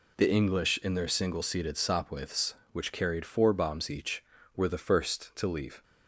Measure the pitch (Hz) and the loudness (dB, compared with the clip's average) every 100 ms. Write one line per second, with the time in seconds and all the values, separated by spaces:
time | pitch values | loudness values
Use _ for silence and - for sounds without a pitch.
0 | _ - 95 107 101 95 87 - 95 90 | _ 2 4 4 4 2 0 0 0 -2
1 | 85 - 92 82 - 92 78 73 - 87 | 0 0 0 -2 -2 -2 -4 -2 0 0
2 | - - - - - - _ 85 - - | -2 -8 -6 -2 -2 -6 _ -8 -8 -2
3 | 90 82 - - 110 95 80 76 - 147 | -2 -2 -4 4 4 4 0 -2 -6 -6
4 | - - _ - - - 92 87 - 92 | -6 -8 _ -20 -14 -2 0 0 4 2
5 | - - - - 98 80 65 - _ _ | 4 -4 -6 -4 -4 -2 -6 -12 _ _